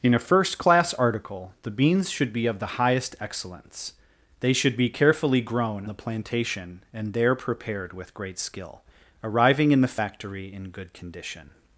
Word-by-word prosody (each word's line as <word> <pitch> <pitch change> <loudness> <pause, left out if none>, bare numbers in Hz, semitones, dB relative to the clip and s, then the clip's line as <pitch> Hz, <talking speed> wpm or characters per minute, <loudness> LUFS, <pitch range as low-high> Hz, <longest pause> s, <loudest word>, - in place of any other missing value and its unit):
In 125 -1 +5
a - - +3
first 190 +10 +2
class 175 -1 +5
article, 100 -6 -3
the - - -9
beans 165 - +2
should 145 - -2
be 120 0 -1
of 115 -4 -3
the - - -7
highest 125 +1 +1
excellence; 90 -4 -10 0.5
they 125 - +1
should 130 0 +2
be 125 0 +1
carefully 145 0 +3
grown 115 -4 -4
the 105 - -9
plantation 110 -5 -6
and 110 -2 -8
there 120 +2 +2
prepared 110 -7 -7
with 90 0 -14
great 95 -3 -10
skill, - - -9 0.4
arriving 125 +7 +4
in 135 -2 +6
the 130 - -1
factory 100 -2 -7
in 95 -1 -13
good 90 -1 -15
condition. 90 -1 -13
115 Hz, 170 wpm, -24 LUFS, 100-130 Hz, 0.5 s, in